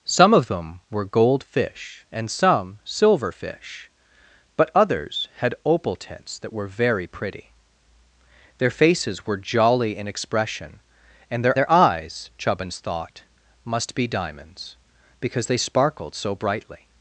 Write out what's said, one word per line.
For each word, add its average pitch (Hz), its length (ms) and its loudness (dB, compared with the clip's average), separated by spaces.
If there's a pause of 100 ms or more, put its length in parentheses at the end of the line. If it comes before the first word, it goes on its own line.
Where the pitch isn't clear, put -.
Some 196 300 6
of 160 140 4
them 87 420 -8
were 104 160 -4
gold 117 380 2
fish - 680 -6
and 113 180 -6
some 107 540 2
silver 165 480 2
fish, - 580 -14 (680)
but 156 180 2
others 135 520 0 (100)
had 123 180 -2 (100)
opal 139 300 0
tints - 440 -16
that 104 140 -12
were 104 140 -6
very 98 400 -2
pretty. - 460 -12 (1040)
Their 127 120 0
faces 156 560 0
were 104 120 -2
jolly 113 600 2
in 101 100 -8
expression - 720 -6 (520)
and 120 140 -4
their 123 140 4
their 139 140 0
eyes, 107 680 2
Chubbins 92 400 -4
thought, 85 460 -8 (400)
must 117 320 -6
be 127 100 0
diamonds, 82 720 -10 (420)
because 120 280 -4
they 127 100 0
sparkled 127 560 -2
so 101 220 -6
brightly. 101 520 -6 (140)